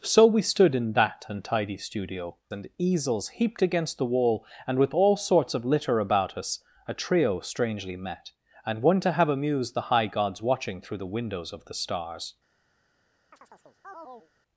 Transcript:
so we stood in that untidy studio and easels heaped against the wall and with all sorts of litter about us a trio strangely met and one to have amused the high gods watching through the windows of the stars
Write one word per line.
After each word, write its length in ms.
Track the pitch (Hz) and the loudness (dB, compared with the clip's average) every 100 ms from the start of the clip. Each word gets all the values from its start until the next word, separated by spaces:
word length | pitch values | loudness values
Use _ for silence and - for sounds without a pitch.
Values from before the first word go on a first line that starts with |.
so 220 | - - | 6 8
we 160 | 226 214 | 8 6
stood 320 | - - 185 | 0 4 6
in 200 | 131 117 | 6 0
that 320 | 113 104 - - | 4 2 0 -10
untidy 480 | 101 - 113 104 95 | -10 -2 -2 -2 -6
studio 600 | - 107 95 92 87 - _ | -6 -6 -6 -6 -8 -12 _
and 160 | 101 - - | -12 -12 -4
easels 520 | 180 175 135 104 - | 0 0 0 -2 -4
heaped 340 | - 226 - | -4 -4 0
against 360 | 185 175 160 - | 0 0 -2 -4
the 60 | |
wall 400 | 127 127 120 107 - - - | -2 2 2 0 -6 -12 -4
and 120 | 131 | 0
with 140 | 139 | 2
all 220 | - 202 | 4 2
sorts 400 | 202 - 175 139 | 2 2 2 2
of 100 | 127 | -4
litter 360 | 120 147 - 113 | 0 0 2 0
about 360 | 101 104 95 - | 2 2 0 -6
us 220 | - - _ _ - | -8 -10 _ _ -12
a 40 | |
trio 460 | 117 - 180 127 90 | -10 0 2 2 0
strangely 560 | - - 117 107 95 | -6 -4 -2 -4 -8
met 380 | 92 92 85 - _ _ - | -10 -10 -12 -16 _ _ -12
and 180 | 110 110 | -8 2
one 160 | 139 190 | 4 4
to 120 | 185 | 2
have 160 | 156 160 | 2 2
amused 460 | 139 147 143 120 | 2 0 -2 -2
the 180 | - - | -4 0
high 140 | 120 107 | 0 2
gods 360 | 107 104 95 | -2 -2 -2
watching 380 | 113 131 - 92 | -2 -2 -4 -10
through 160 | - 101 | -10 -8
the 100 | 92 | -6
windows 460 | 110 117 92 82 | -6 -6 -8 -8
of 140 | 82 - | -14 -12
the 80 | |
stars 600 | - - 92 85 82 - _ _ _ _ _ _ _ _ _ _ 294 240 - 147 _ 381 359 294 240 170 _ _ | -10 -6 -6 -6 -12 -14 _ _ _ _ _ _ _ _ _ _ _ -20 -20 _ _ -20 -18 -18 -20 _ _ _